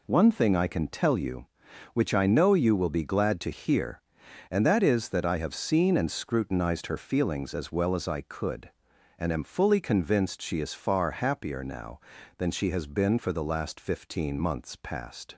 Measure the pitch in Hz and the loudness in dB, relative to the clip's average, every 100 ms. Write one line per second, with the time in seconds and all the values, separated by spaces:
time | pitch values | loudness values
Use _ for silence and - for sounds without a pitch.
0 | - 127 226 220 110 92 90 82 76 - | 2 6 6 6 4 4 2 -2 -4 0
1 | 160 113 65 64 60 _ - - - - | 0 2 -2 -6 -14 _ -20 -20 -6 0
2 | 113 101 95 120 190 190 117 101 87 80 | 2 4 4 6 6 4 4 2 2 0
3 | 73 98 104 92 85 - - 127 60 57 | 0 2 2 0 -6 -6 -2 0 -2 -10
4 | _ _ - - - 98 120 220 185 120 | _ _ -20 -20 -4 0 2 4 4 2
5 | - 92 87 90 78 - - 156 185 156 | 0 -2 0 -2 -4 -6 0 2 4 2
6 | 80 - - 117 107 92 87 85 - 78 | 0 -4 -2 -2 0 0 0 -2 -4 -8
7 | - 135 117 73 69 80 - 85 87 92 | -2 -2 0 -2 -4 -6 -4 -2 0 -2
8 | 87 73 - - 92 60 - _ _ _ | -4 -6 -8 -6 -6 -6 -14 _ _ _
9 | _ _ 85 80 - - 202 208 - 104 | _ _ -2 -2 -4 0 2 2 2 0
10 | 80 104 95 - - 82 73 - - 98 | 2 2 0 -4 -6 -4 -4 -4 0 0
11 | 82 71 127 143 85 65 67 64 55 60 | 0 -2 -4 -4 -6 -6 -8 -10 -12 -16
12 | - - - _ 90 - 98 87 73 73 | -20 -20 -20 _ -4 0 -2 -2 -4 0
13 | 101 113 - 82 76 80 78 - - 87 | 2 0 -2 -4 -2 -4 -6 -8 -6 -6
14 | - - 76 71 85 67 - - - 67 | -6 -4 -4 -2 -2 -4 -8 -16 -10 -8
15 | 58 - - | -10 -16 -18